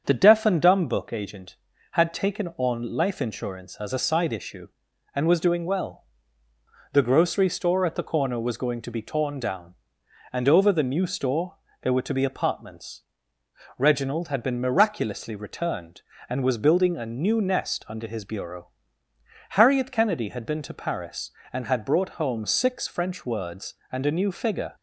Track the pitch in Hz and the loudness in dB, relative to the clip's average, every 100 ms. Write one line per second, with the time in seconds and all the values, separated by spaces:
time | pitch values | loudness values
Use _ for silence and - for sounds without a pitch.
0 | - 123 196 214 214 175 175 196 147 110 | 0 6 8 8 4 6 6 4 2 -2
1 | - 113 101 98 90 - _ _ _ - | -2 -6 -6 -10 -16 -20 _ _ _ 0
2 | 165 - 196 202 175 - 127 120 113 117 | 0 0 -4 -2 -8 -2 -2 0 -4 0
3 | 190 - 120 - 107 92 92 - 104 - | -2 0 -4 -4 -6 -6 -12 -10 -4 -4
4 | - 165 170 110 - 95 87 _ _ _ | 0 0 0 -4 -8 -12 -14 _ _ _
5 | _ 139 160 175 170 170 170 190 110 - | _ -2 2 4 2 0 -2 -4 -4 -10
6 | _ _ _ _ _ _ _ _ _ 143 | _ _ _ _ _ _ _ _ _ 2
7 | 120 135 175 - 190 - 175 185 180 - | 6 4 4 2 0 2 0 2 0 -2
8 | 165 156 135 120 117 117 123 120 113 117 | -2 0 0 0 -2 -2 -4 -4 -4 -8
9 | - 156 147 143 117 92 87 - _ _ | -4 -4 -2 -2 -4 -6 -12 -20 _ _
10 | _ _ - 127 127 170 202 165 127 143 | _ _ -8 -2 4 6 6 2 0 0
11 | 185 - 131 147 185 _ _ _ 131 127 | -2 -2 -2 -2 -4 _ _ _ 0 0
12 | - 135 131 - 156 - 104 87 - - | 0 0 0 0 -2 -2 -10 -16 -16 -18
13 | _ _ _ _ _ _ - - 143 143 | _ _ _ _ _ _ -20 0 2 2
14 | 135 151 170 139 127 123 127 135 214 - | -2 -4 -4 -2 -2 -2 0 4 2 2
15 | 117 98 - 104 101 - 170 107 85 - | -4 -4 -8 -10 -10 -6 -4 -4 -8 -20
16 | _ - - 131 131 117 143 180 180 160 | _ -20 -6 0 0 2 2 4 2 0
17 | 113 117 185 226 190 180 - - - 113 | -6 -2 0 2 0 -2 -2 -10 -8 -8
18 | 107 113 101 107 87 90 - _ _ _ | -6 -6 -6 -6 -6 -10 -14 _ _ _
19 | _ _ _ - - - 240 269 262 - | _ _ _ -20 -6 4 4 4 -2 0
20 | 226 151 107 123 117 156 - - - 110 | 0 0 -4 -4 -4 -6 -6 -6 -4 -4
21 | 85 - - - - 131 120 127 110 160 | -6 -10 -14 -16 -8 -8 -2 -2 2 0
22 | 185 - 147 113 107 - 254 254 - - | 0 -2 -2 -2 -2 0 0 -2 -8 -4
23 | 180 180 127 110 87 87 - - _ 131 | -4 -4 -4 -2 -4 -8 -14 -18 _ -2
24 | 139 160 202 - 226 160 82 - | 0 0 -2 -2 -4 -2 -6 -6